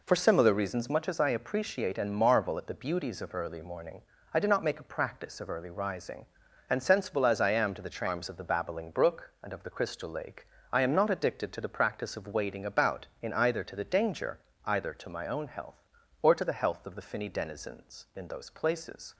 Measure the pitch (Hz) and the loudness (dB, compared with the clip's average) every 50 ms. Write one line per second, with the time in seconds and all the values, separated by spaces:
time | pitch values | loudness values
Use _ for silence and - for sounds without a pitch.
0 | _ - 180 - - 226 208 160 120 110 101 104 101 92 - 120 117 123 143 160 | _ 2 2 6 6 6 8 8 8 8 6 6 2 0 0 -2 -2 0 0 0
1 | - - 165 - 151 143 123 110 - - - 214 208 - - - 113 92 95 - | 0 0 0 0 2 2 2 -2 -2 -4 -4 -4 -4 -4 -4 -2 -2 -2 0 -2
2 | 104 101 101 104 113 120 127 113 92 90 80 82 - - 90 - - 139 170 180 | -2 -2 2 4 6 6 6 6 4 2 -4 -4 -4 -6 -10 -6 -4 -4 -2 -2
3 | - 127 98 - 101 90 - 90 85 82 82 82 80 87 87 85 82 82 - - | -2 -4 -6 -6 -8 -6 -4 -6 -4 -4 -6 -8 -8 -8 -10 -8 -10 -12 -12 -14
4 | - _ _ _ _ _ - 160 185 202 208 190 - 156 143 - 139 _ - - | -18 _ _ _ _ _ 0 0 4 4 2 2 2 -2 -2 -2 -10 _ -4 -2
5 | 139 117 - - - - - - 98 95 87 85 85 90 87 98 98 101 95 90 | -2 -2 -4 -10 -12 -12 -10 -10 -6 -6 -6 -6 -6 -8 -6 -4 -4 -4 -4 -6
6 | - - - - 107 _ _ _ _ _ _ - _ _ 127 131 127 - 185 202 | -8 -10 -12 -12 -14 _ _ _ _ _ _ -20 _ _ -2 0 6 4 4 4
7 | 196 - - 143 131 120 113 104 110 98 107 113 110 101 95 101 92 90 - - | 4 -2 0 4 4 4 4 4 4 2 4 2 2 0 -2 -4 -8 -8 -6 -4
8 | 117 95 90 87 85 - 90 80 90 - 87 85 85 - 82 82 82 82 82 127 | -2 -2 -2 -2 -4 -10 -10 -10 -2 0 0 0 0 -2 -6 -6 -8 -4 2 2
9 | 143 170 165 - - - _ _ - 101 95 90 - 87 - - 123 - - - | 2 2 2 -2 -18 -20 _ _ -12 -12 -12 -10 -10 -12 -4 -4 -4 -4 -4 -10
10 | - 82 80 78 76 76 - - - _ _ - - - - 131 131 127 147 180 | -8 -6 -6 -6 -8 -8 -14 -18 -20 _ _ -20 -12 -4 0 0 2 2 4 2
11 | 208 214 196 - - 127 - - 107 95 - - 107 - - - 123 110 - - | 2 2 0 0 0 -2 0 -2 -8 -8 -6 -6 -6 -8 0 0 0 0 0 -4
12 | 117 107 - 107 95 101 101 110 104 101 104 98 98 104 101 147 143 110 65 - | -8 -8 -8 -10 -10 -2 -2 0 0 0 -4 -4 -6 -2 0 2 2 2 0 -2
13 | - - _ _ - 113 80 101 117 123 120 107 87 - - 98 101 - - 196 | -10 -20 _ _ -8 -4 0 2 2 2 2 0 -6 -6 -6 -6 -4 0 2 2
14 | 226 220 160 - - 57 - - _ _ _ _ - 107 104 98 - 80 - - | 2 0 -2 -4 -6 -6 -6 -10 _ _ _ _ 2 4 4 4 2 -2 -6 -6
15 | - 98 87 85 82 85 120 147 151 131 - - - - - _ _ _ _ _ | -10 -8 -6 -4 -2 -2 -2 -2 -4 -6 -8 -10 -10 -10 -14 _ _ _ _ _
16 | _ _ _ _ - 151 170 - 180 175 135 - 110 92 85 - - 98 90 101 | _ _ _ _ 6 6 6 8 2 -2 -2 2 2 2 2 0 -8 -10 -10 -10
17 | - - - 107 104 101 - 95 82 78 78 - - - 60 - - _ - - | -10 -8 -6 -6 -6 -2 -2 -4 -4 -4 -6 -8 -10 -12 -12 -14 -18 _ -20 -20
18 | - _ _ 98 90 80 - - - - _ - - 160 170 165 - - - - | -20 _ _ -12 -10 -8 -10 -10 -10 -14 _ -2 0 0 0 -2 -6 -14 -14 -14
19 | - - - | -16 -18 -16